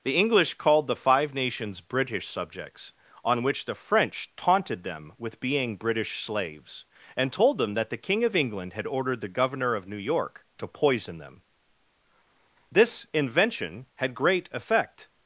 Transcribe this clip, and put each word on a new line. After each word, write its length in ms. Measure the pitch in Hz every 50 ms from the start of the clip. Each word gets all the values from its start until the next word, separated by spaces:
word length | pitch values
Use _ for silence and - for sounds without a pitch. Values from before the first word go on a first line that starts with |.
| _
The 120 | 131 135
English 400 | 165 202 226 226 196 165 - -
called 320 | _ - 156 151 156 147
the 80 | 131 123
Five 400 | - - 131 131 139 151 147 135
Nations 440 | 139 131 127 - - 117 104 95 90
British 480 | - _ 123 131 131 123 113 92 -
subjects, 640 | - - 98 87 82 - 90 78 71 _ - - - _ _ _ _ - - -
on 200 | 113 123 120 120
which 220 | 135 139 - -
the 100 | - 107
French 600 | - - - 208 220 156 98 - - - _ _
taunted 480 | - - 180 185 196 190 - 120 90 90
them 300 | 95 82 78 76 76 -
with 240 | _ 117 113 - _
being 340 | - 127 143 143 131 117 107
British 480 | 90 107 113 113 110 104 - - - -
slaves, 640 | - 107 104 95 82 78 76 76 - - - - _ _ - - - -
and 160 | 120 131 135 -
told 240 | - 214 277 277
them 160 | 170 120 104 101
that 160 | 113 113 -
the 80 | 123
King 260 | 113 - - 196 220 240
of 120 | 226 196
England 380 | 175 139 120 107 98 90 92 92
had 140 | 107 104
ordered 320 | 113 139 131 127 131 127 107
the 160 | 107 98 90
governor 400 | 127 127 131 135 135 131 123 117
of 140 | 104 90 95
New 80 | 104
York 480 | 104 95 120 160 156 92 - _ - _ _ _
to 120 | - - 85
poison 480 | - - 147 143 131 110 - - 85
them. 260 | 80 73 67 67 82 _ _ _ _ _ _ _ _ _ _ _ _ _ _ _ _ _ _ _ _ _ _ _ _ _ _
This 360 | 123 175 233 226 - - - _ -
invention 760 | 156 143 123 113 156 202 233 - - 104 82 82 110 131 _ _
had 180 | - 131 131 120
great 360 | 113 131 170 190 180 - -
effect. 580 | - 123 - - 220 214 135 - _ - - _ _ _ _